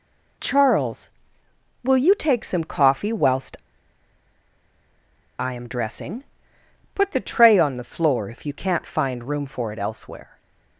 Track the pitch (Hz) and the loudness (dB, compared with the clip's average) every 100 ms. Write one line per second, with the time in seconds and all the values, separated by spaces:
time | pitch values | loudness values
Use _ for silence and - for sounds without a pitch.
0 | _ _ _ _ - 269 277 180 123 120 | _ _ _ _ -2 2 4 4 0 -6
1 | - _ _ _ _ _ _ _ 254 262 | -12 _ _ _ _ _ _ _ 0 2
2 | 285 403 311 247 - 175 156 - 135 139 | 4 2 2 0 0 -2 -4 4 4 4
3 | 214 220 143 131 - - _ _ _ _ | -4 2 2 2 -4 -8 _ _ _ _
4 | _ _ _ _ _ _ _ _ _ _ | _ _ _ _ _ _ _ _ _ _
5 | _ _ _ - 127 123 123 123 117 - | _ _ _ -6 -6 -6 -6 -4 -2 -4
6 | 120 226 - _ _ _ _ _ _ - | -6 -8 -10 _ _ _ _ _ _ -2
7 | 392 254 - - 233 208 147 127 120 - | 0 0 -4 6 6 6 2 -2 -10 -2
8 | 160 123 101 117 147 - 190 175 - - | 0 0 -4 -6 -10 -6 -4 -4 -2 -4
9 | 135 123 117 147 139 - 113 107 101 - | -2 -4 -6 -6 -6 -6 -6 -4 -4 -4
10 | - 82 - _ _ _ _ | -10 -12 -16 _ _ _ _